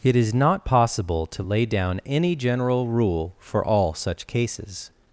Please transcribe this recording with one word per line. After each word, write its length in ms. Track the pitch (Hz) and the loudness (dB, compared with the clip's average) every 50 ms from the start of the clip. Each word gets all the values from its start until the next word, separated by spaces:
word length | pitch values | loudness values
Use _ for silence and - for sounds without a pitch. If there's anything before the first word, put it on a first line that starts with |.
| - | 2
It 120 | 127 120 | 4 2
is 180 | 123 117 107 110 | 4 2 2 2
not 320 | 127 139 156 190 - _ | 2 2 2 0 -2 _
possible 600 | - 131 123 117 113 - - 92 87 85 80 80 | 2 4 4 4 2 0 -4 -4 -2 -2 -2 -4
to 160 | - - - | -4 -8 -10
lay 260 | 98 92 104 110 120 | -4 -2 0 0 0
down 340 | 110 107 98 92 90 92 95 - | 0 0 0 0 0 -2 -4 -4
any 300 | - 139 151 175 175 175 | -2 -2 0 0 0 -2
general 500 | 139 123 123 120 127 123 123 127 127 127 | 0 -2 -2 0 0 0 0 0 0 0
rule 480 | 117 117 120 117 98 85 80 80 87 - _ | 0 2 2 2 2 2 0 -2 -4 -8 _
for 240 | - - - 104 - | -14 -4 -2 -2 2
all 300 | - 110 104 95 80 78 | 2 2 4 2 2 -2
such 320 | - - 95 85 - - - | -4 -6 -6 -6 -6 -8 -4
cases. 640 | - 120 120 113 - - 104 101 95 - - - _ _ _ _ | -2 -2 -2 -2 -4 -10 -12 -14 -14 -16 -16 -18 _ _ _ _